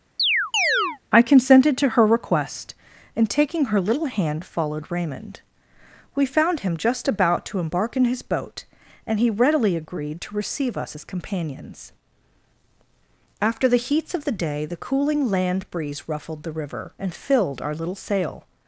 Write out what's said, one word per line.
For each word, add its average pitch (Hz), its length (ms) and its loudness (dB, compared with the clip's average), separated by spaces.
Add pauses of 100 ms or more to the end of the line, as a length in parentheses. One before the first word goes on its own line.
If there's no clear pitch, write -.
(1160)
I 233 60 10
consented 262 560 6
to 262 140 0
her 226 160 4
request, 196 680 -2 (420)
and 226 140 2
taking 294 380 0
her 208 120 2
little 240 280 0
hand, 165 360 -2
followed 151 480 -4
Raymond. 165 500 -6 (720)
We 285 100 4
found 311 360 0
him 170 140 0
just 233 320 0
about 180 400 2
to 208 120 -4
embark 175 360 -2
in 254 100 2
his 240 180 -2
boat, - 420 -6 (420)
and 220 120 0
he 233 100 4
readily 226 480 2
agreed 156 460 -6
to - 140 -12
receive 214 420 -4
us 135 180 -6
as - 120 -10
companions. 170 880 -6 (1500)
After 233 280 2
the 240 80 6
heats 294 360 0
of 302 140 -4
the 269 60 0
day, 151 340 -2
the 170 100 -6
cooling 285 540 0
land 185 400 0
breeze 147 380 -6
ruffled 151 340 -6
the 160 100 -8
river, 147 460 -8
and 185 160 -4
filled 185 480 0
our 151 120 -4
little 165 200 -4
sail. 190 500 -4 (240)